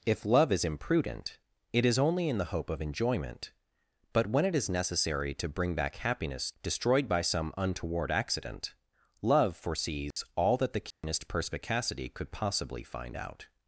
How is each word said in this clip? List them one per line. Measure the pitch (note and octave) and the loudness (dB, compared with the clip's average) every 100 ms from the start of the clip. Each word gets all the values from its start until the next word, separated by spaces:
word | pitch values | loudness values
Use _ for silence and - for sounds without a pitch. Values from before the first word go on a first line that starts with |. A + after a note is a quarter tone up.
If | - G#2+ | 2 0
Love | G#2 B2+ D#3 | 4 6 6
is | F#2 | 4
imprudent, | E2+ D2+ - E3 - A1+ - - _ _ _ | 2 -2 2 2 2 -6 -10 -14 _ _ _
it | A#2+ | 2
is | A#2+ A#2+ | 4 4
only | D3 F3+ E3 | 4 2 0
in | A2+ | 0
the | |
hope | F2 F2 D2+ | 0 -2 -2
of | D#2 | -2
enjoyment; | D2+ C#2+ A#2 A2+ C2 - - _ _ _ _ _ _ | -2 0 0 0 -4 -10 -16 _ _ _ _ _ _
but | A2+ | 0
when | G#2+ B2+ | 2 2
it | F#3+ | 2
is | E3 - | 0 0
necessary | F2+ F#2 F2 - C#2+ C#2+ | 0 0 0 0 0 -2
to | C#2+ E2 | -4 -4
bring | D2 F2+ | 0 0
back | D#2 D2 - | 0 -2 -2
happiness | A#2 B2 D#2 C2 - _ | -4 -2 -4 -4 -8 _
destroyed | F#2+ - A#2+ C3 A#2+ | -6 -2 2 2 4
by | F2 | 0
some | E2+ F2 D#2+ | 2 0 -2
untoward | - F#2+ F2+ E2+ E2+ D2 | 0 -2 -2 -2 -2 0
accident, | D#2 A#2 - - G#2 - _ _ _ _ _ | 0 0 -4 -6 -8 -10 _ _ _ _ _
Love | G#2+ D3 A2 | 2 4 4
foresees | E2 F2 D#2 - D2 D2 - - | 0 -4 -2 -2 -4 -4 -6 -6
all | - F#2 B2+ | 0 2 2
that | - | 0
the | G#2 | -2
keenest | - - D#2 D#2 - | -6 -8 -4 -4 -2
perspicacity | F2 - - - A#2 - - C2 | -2 -2 -6 -4 -4 -2 -6 -8
could | - - | -6 -8
possibly | - G#2 - C2 B1 | -4 -2 -2 -4 -8
find | - A#1+ A#1+ | -8 -10 -8
out. | B1 G1+ - - _ | -8 -10 -12 -20 _